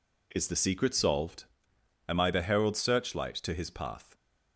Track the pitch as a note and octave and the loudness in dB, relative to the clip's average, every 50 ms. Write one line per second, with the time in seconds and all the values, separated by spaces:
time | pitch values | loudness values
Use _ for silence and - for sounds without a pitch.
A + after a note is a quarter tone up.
0 | _ _ _ _ _ _ - F#2+ - - F2 - - F#2+ F#2 - C3 B2+ - - | _ _ _ _ _ _ -4 -4 -4 -2 -2 0 0 0 0 2 0 0 2 2
1 | - F2+ D2 C#2+ D#2 - - - - _ _ _ _ _ _ _ _ _ _ _ | 2 4 2 2 -2 -4 -8 -16 -20 _ _ _ _ _ _ _ _ _ _ _
2 | _ - E2+ F2+ F2+ F#2 F2 F2+ F2 F#2+ G#2 G#2 G#2+ G#2+ G#2 - - - B2 B2 | _ -2 2 4 4 4 2 0 0 2 2 4 4 2 0 0 0 2 2 2
3 | A#2+ - - D#2 C2+ B1 - - - - E2 E2+ E2 - - - D2+ A#1+ G#1+ - | 0 -2 -4 -4 -4 -4 -6 -8 -6 -4 -4 -4 -6 -8 -6 -8 -8 -8 -8 -10
4 | - - - _ _ _ _ _ _ _ _ | -16 -20 -20 _ _ _ _ _ _ _ _